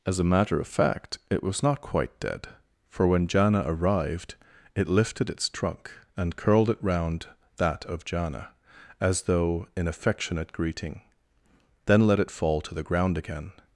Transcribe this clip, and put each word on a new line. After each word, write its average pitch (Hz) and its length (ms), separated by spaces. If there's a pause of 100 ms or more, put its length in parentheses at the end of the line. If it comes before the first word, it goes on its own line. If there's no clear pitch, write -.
As 92 140
a 90 40
matter 90 360
of - 80
fact - 520 (100)
it - 140
was 95 180
not 143 200
quite - 380
dead, - 280 (400)
for - 200
when 87 200
Jana 101 380
arrived 82 680 (400)
it 98 120
lifted 107 420
its - 200
trunk - 420 (260)
and 87 180
curled 107 340
it 110 120
round 85 460 (300)
that 85 280
of 87 200
Jana 85 440 (500)
as 95 240
though 85 520
in 87 120
affectionate 82 680
greeting, 82 480 (840)
then 107 180
let 101 140
it 98 120
fall 78 300
to - 140
the 78 80
ground 87 340
again. 80 340 (240)